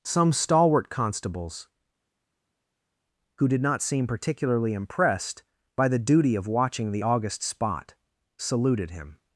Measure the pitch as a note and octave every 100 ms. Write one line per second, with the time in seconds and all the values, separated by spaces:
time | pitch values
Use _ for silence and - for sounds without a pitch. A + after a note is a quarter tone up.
0 | - E3+ E3+ D3 - D#3+ E3+ D3 - -
1 | A2 - G2 F2 E2+ - - _ _ _
2 | _ _ _ _ _ _ _ _ _ _
3 | _ _ _ _ C3+ C3 C#3 C3+ - C#3
4 | B2 A#2 - D3 C3+ A#2+ A2+ G2+ G2 -
5 | F3 F#2+ - - _ _ _ - C3 B2
6 | A2+ D#3 C#3+ G#2 G2 A2+ B2+ - G#2+ G2+
7 | G#2+ A#2+ G#2 - - - A2 D#2 - _
8 | _ _ _ _ - B2 C3 A#2 E2+ E2+
9 | D2 D2+ _